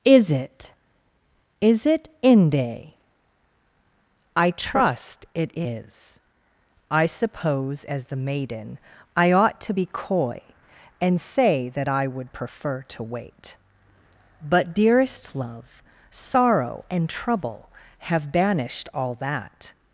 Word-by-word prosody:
"Is 250 - +8
it? 135 -2 -4 0.9
Is 220 +3 +5
it 315 +1 +2
inde?" 150 - +5 1.4
"I 170 - +5
trust 170 - -1
it 165 -1 -2
is." 120 -10 -9 0.7
"I 155 +2 +4
suppose 145 - -3
as 140 -3 -7
the 140 - -9
maiden 130 -5 -6 0.4
I 175 +1 +5
ought 200 +5 +4
to 215 - -4
be 190 -2 0
coy, 170 -14 -2 0.6
and 180 0 +2
say 165 - +1
that 140 +1 -3
I 135 0 +1
would 130 0 -9
prefer 130 +2 -7
to 120 - -11
wait; 115 +1 -12 0.9
but, 175 +3 +1
dearest 240 +5 +3
love, 120 -1 -10 0.3
sorrow 235 - +1
and 170 -3 -1
trouble 175 - -4 0.3
have 160 -4 -3
banished 175 -9 0
all 125 -1 -4
that. 135 +4 -7
150 Hz, 110 wpm, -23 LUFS, 130-190 Hz, 1.4 s, Is